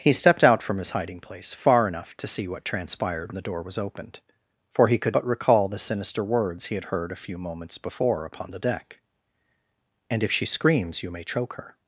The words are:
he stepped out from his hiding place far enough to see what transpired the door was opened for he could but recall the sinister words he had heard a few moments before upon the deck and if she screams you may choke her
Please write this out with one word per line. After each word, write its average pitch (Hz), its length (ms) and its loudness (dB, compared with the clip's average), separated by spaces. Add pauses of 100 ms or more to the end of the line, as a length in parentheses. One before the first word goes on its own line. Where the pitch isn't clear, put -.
he 147 120 6
stepped - 300 6
out 120 200 8
from 98 160 -4
his 90 120 -2
hiding 90 280 -6
place - 340 -12
far 120 340 4
enough 85 300 -8
to - 80 -8
see - 220 -2
what - 180 -10
transpired 87 680 -6
the 92 80 -6
door 87 220 -6
was 92 160 -6
opened - 420 -10 (500)
for 120 160 8
he 113 120 4
could 110 180 0
but 131 120 2
recall 117 440 4
the 101 80 -6
sinister 101 480 -2
words 101 400 -2
he 110 100 -4
had 92 100 -6
heard 85 240 -4
a 85 120 -10
few 90 160 -10
moments 85 400 -8
before 90 480 -2
upon 92 260 -12
the 92 80 -12
deck - 400 -4 (1120)
and 110 140 0
if 104 80 -2
she - 140 -2
screams 107 580 0
you 90 80 -10
may 85 100 -12
choke - 320 -6
her - 220 -16 (120)